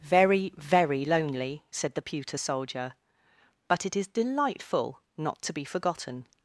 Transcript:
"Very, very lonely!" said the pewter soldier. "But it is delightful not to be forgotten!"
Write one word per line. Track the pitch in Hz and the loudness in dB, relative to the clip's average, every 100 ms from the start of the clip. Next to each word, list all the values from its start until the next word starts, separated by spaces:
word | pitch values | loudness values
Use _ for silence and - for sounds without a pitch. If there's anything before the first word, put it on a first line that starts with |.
"Very, | - 180 190 196 190 - | 6 6 6 4 0 -8
very | 143 180 160 139 | 2 4 4 0
lonely!" | 143 165 151 131 131 147 _ | 2 2 2 -2 -4 -8 _
said | - 147 | -6 -4
the | 147 | -4
pewter | - 143 139 143 | -6 -6 -6 -6
soldier. | - 135 131 131 127 - _ _ _ _ _ _ _ | -4 -4 -4 -8 -8 -12 _ _ _ _ _ _ _
"But | 175 190 | 0 2
it | 196 | -4
is | 190 | -2
delightful | - 247 277 285 - - 160 120 135 _ - | -2 0 0 0 -2 -2 -2 -2 -8 _ -6
not | 156 - | -6 -4
to | - | -8
be | 156 | -8
forgotten!" | 139 185 175 170 - 123 123 _ | -6 -2 -2 -2 -10 -12 -14 _